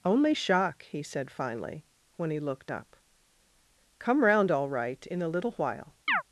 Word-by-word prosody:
"Only 275 +12 +5
shock," 190 - +2
he 150 -2 -8
said 140 -3 -6
finally, 130 +3 -7 0.3
when 165 -2 -2
he 150 - -2
looked 135 -3 -6
up. - - -9 1.0
"come 245 +2 +3
round 210 -2 +7
all 140 -3 +2
right 125 0 -4
in 175 0 -4
a - - -1
little 180 +8 -2
while." - - -4
165 Hz, 160 wpm, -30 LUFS, 140-195 Hz, 1.0 s, round